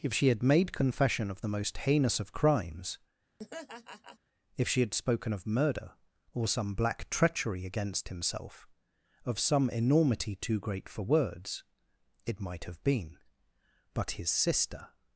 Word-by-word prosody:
If 140 -6 -3
she 135 - +4
had 120 -5 +4
made 150 +9 +5
confession 130 -5 +1
of 95 +2 -9
the 110 - -4
most 105 0 -3
heinous 140 -3 +3
of 105 0 -7
crimes, 95 - +1 1.6
if 125 - 0
she 130 - +3
had 120 -5 +1
spoken 115 -2 0
of 95 -2 -7
murder, 130 +4 0 0.4
or 115 -3 -2
some 100 -5 0
black 115 +2 -2
treachery 115 - +1
against 100 +1 -3
himself, 90 -2 -4 0.6
of 120 -3 -3
some 140 +1 +4
enormity 120 -3 +2
too 110 +2 -2
great 100 -1 -6
for 105 - -7
words, 100 - 0 0.6
it 100 - -5
might 90 -3 -7
have 90 -1 -12
been; 110 - -1 0.8
but - - -2
his - - -4
sister! - - +1
115 Hz, 145 wpm, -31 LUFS, 100-135 Hz, 1.6 s, made